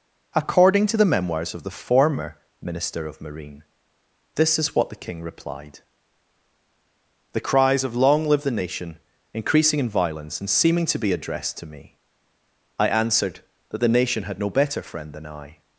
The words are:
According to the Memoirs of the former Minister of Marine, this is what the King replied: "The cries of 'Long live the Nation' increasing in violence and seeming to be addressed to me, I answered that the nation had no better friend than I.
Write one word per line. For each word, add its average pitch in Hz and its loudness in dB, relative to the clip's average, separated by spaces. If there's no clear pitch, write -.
According 185 4
to 220 0
the 208 6
Memoirs 87 0
of 85 -10
the 92 -6
former 123 2
Minister 85 -6
of 76 -10
Marine, 76 -12
this 156 2
is 156 -4
what - 0
the - -14
King 85 -10
replied: 73 -10
"The 110 -2
cries 135 4
of 120 -6
'Long 143 4
live 147 4
the 123 0
Nation' 90 -6
increasing 151 2
in 120 -2
violence 82 -2
and 98 -6
seeming 170 2
to - -4
be 104 0
addressed 80 -4
to 82 -12
me, 73 -16
I 110 2
answered 110 0
that 107 -6
the 117 4
nation 123 2
had 90 -6
no 104 -2
better 143 0
friend 76 -10
than 76 -12
I. 76 -14